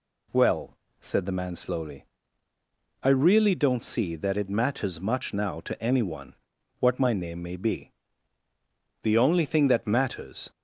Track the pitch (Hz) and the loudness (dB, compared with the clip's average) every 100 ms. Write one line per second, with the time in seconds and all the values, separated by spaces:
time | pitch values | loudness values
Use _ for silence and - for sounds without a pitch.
0 | _ _ _ 123 120 82 73 _ _ _ | _ _ _ 2 4 2 -6 _ _ _
1 | - 107 92 92 92 87 - 85 78 69 | -2 -2 0 -4 -4 -6 -4 -4 -4 -10
2 | _ _ _ _ _ _ _ _ _ _ | _ _ _ _ _ _ _ _ _ _
3 | 135 135 156 214 208 147 139 123 - - | 2 4 6 4 4 2 2 0 -2 -2
4 | 92 82 98 98 98 104 120 - 98 82 | -2 -2 -2 -2 0 0 0 -2 -4 -4
5 | 95 127 - 101 101 80 - - 117 131 | -4 -2 -2 -4 -4 -4 -8 -6 0 0
6 | 98 73 69 - _ _ _ _ 123 127 | 0 -6 -12 -20 _ _ _ _ 0 2
7 | 127 104 85 85 87 90 110 82 - _ | 0 0 -4 -6 -6 -2 -2 -2 -8 _
8 | _ _ _ _ _ _ _ _ _ _ | _ _ _ _ _ _ _ _ _ _
9 | 110 110 135 175 156 160 139 120 - 117 | 0 4 4 2 2 2 4 2 2 0
10 | 131 - 67 - - _ | 0 -6 -12 -12 -16 _